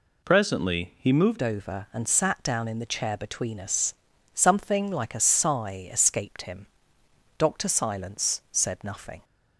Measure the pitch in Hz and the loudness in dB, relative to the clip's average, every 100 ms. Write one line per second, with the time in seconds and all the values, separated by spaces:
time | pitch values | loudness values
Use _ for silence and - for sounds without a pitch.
0 | _ _ - - 208 104 90 87 87 _ | _ _ 4 6 6 0 0 0 -2 _
1 | 127 139 208 220 120 104 92 98 98 113 | 4 6 4 2 -2 -4 -6 -10 -8 -6
2 | 113 - 190 - - 117 113 113 117 - | 0 0 0 -2 -2 -2 -2 -6 -6 -4
3 | 110 104 107 - 120 107 90 - - - | -4 -4 -8 -6 -6 -6 -4 -2 -2 -6
4 | _ _ _ - - 196 - 202 202 170 | _ _ _ 4 4 4 0 -2 -2 -4
5 | 113 - - - 170 135 104 95 92 113 | -4 0 2 4 2 0 -4 -8 -6 0
6 | - 110 101 - - 92 - _ _ _ | 2 0 -6 -12 -12 -12 -16 _ _ _
7 | _ _ _ _ 156 - 190 - 113 101 | _ _ _ _ 0 0 -2 0 -2 -4
8 | 92 101 - - _ - - 90 101 95 | -8 -4 -4 -4 _ -2 -2 -4 -8 -10
9 | - - _ _ _ | -12 -16 _ _ _